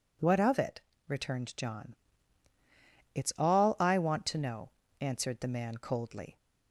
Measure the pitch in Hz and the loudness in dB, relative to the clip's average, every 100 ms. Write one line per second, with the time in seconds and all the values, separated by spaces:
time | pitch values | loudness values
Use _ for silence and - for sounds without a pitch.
0 | _ _ 160 190 214 269 117 - _ _ | _ _ 2 4 4 2 -2 -6 _ _
1 | - 139 - 127 120 - 120 110 - 113 | -8 -6 -4 -4 -4 -6 -6 -8 -12 -20
2 | _ _ _ _ _ _ _ _ _ _ | _ _ _ _ _ _ _ _ _ _
3 | _ - - - 156 190 214 - 180 190 | _ -6 -6 0 4 6 4 4 2 4
4 | 160 156 - 160 135 113 107 _ _ _ | 2 0 -2 -4 -4 -6 -12 _ _ _
5 | 143 120 131 120 127 123 117 113 - 120 | -4 -2 -4 -4 -4 -4 -4 -8 -4 -4
6 | 117 - - _ _ _ _ | -4 -10 -14 _ _ _ _